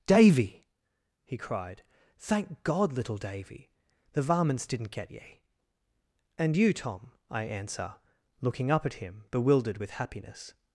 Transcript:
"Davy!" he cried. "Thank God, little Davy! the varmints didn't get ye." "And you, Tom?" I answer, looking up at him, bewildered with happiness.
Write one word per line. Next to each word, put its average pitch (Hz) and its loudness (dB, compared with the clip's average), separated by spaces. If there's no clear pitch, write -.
"Davy!" 185 6
he - -10
cried. 92 -8
"Thank - -4
God, 170 0
little 117 -4
Davy! 98 -12
the 147 0
varmints 156 0
didn't 117 -6
get - -10
ye." - -18
"And 160 2
you, 208 6
Tom?" 117 -8
I 113 -4
answer, 101 -8
looking 127 -2
up 156 0
at - -4
him, 98 -14
bewildered 123 2
with 101 -10
happiness. - -12